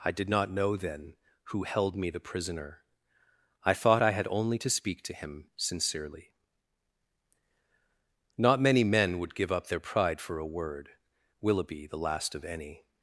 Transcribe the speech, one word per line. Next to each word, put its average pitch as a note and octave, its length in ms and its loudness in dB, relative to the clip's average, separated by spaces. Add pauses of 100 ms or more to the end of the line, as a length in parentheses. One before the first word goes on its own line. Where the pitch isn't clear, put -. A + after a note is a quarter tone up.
I F2 80 2
did F#2 180 -4
not G2+ 200 2
know G2 260 0
then D2+ 400 -8 (300)
who G2 180 -4
held G2 320 0
me F#2+ 140 -2
the E2+ 100 -6
prisoner. E2 640 -8 (800)
I F#2+ 100 4
thought A2+ 300 6
I A2 100 6
had G2 200 -2
only A2+ 280 0
to C3+ 100 -4
speak - 340 -2
to - 100 -10
him D2 440 -12
sincerely." D2+ 800 -6 (2000)
"Not C3 240 6
many C3 220 6
men G2+ 360 4
would E2+ 160 -6
give F#2+ 160 -2
up F2+ 160 -2
their F2 120 -2
pride F2 420 0
for E2 180 -6
a D#2 80 -6
word, D#2 440 -8 (500)
Willoughby E2 460 0
the D#2+ 100 -10
last D#2 380 -4
of D2+ 100 -10
any." D#2 400 -12 (180)